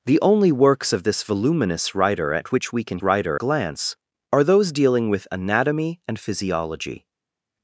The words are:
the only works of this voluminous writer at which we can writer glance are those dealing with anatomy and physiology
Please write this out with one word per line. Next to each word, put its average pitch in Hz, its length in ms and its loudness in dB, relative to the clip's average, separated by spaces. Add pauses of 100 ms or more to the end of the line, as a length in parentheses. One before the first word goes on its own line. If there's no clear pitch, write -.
the 135 160 2
only 196 320 4
works 135 420 2
of 95 100 -2
this 104 180 -2
voluminous 107 720 -2
writer 92 400 0
at 78 180 -4
which - 220 -2
we 117 100 -4
can 95 180 -6
writer 95 400 0
glance 110 600 -4 (380)
are 139 100 4
those 185 300 4
dealing 127 380 2
with 98 200 -2
anatomy 135 760 -2
and 110 100 -6
physiology 82 880 -6 (580)